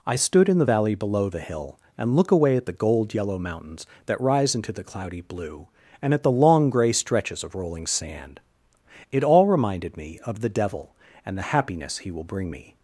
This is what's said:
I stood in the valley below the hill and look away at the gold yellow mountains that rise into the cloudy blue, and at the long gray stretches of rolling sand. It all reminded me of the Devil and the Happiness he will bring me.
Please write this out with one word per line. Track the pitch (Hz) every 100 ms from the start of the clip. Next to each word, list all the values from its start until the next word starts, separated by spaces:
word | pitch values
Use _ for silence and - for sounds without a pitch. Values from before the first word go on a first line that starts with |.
I | -
stood | 123 - 185 190
in | 180
the |
valley | 127 110 107
below | 101 101 104 98
the | 82
hill | - 80 69 - _ -
and | 113
look | 139 185
away | 180 143
at | 127 117
the |
gold | 87 110 113 104
yellow | 110 101 95
mountains | 90 82 78 82 - - -
that | 104
rise | 131 139 139
into | 117 104
the | 101
cloudy | 92 104 92 87
blue, | 85 90 80 76 - _ _ -
and | 139
at | 123
the | 139
long | 123 151 165 143
gray | 123 117
stretches | 113 - 117 - 87
of | 78
rolling | 95 87 82 80
sand. | - 80 76 69 71 _ _ _ _ _ - -
It | 135
all | 143 170 202
reminded | 175 107 92 85 80
me | 78 82
of | - 107
the | 113
Devil | 107 104 95 - _ _ -
and | - 98
the |
Happiness | 95 147 - 85 71 -
he | 95
will | 82
bring | 78 98 90
me. | 71 - _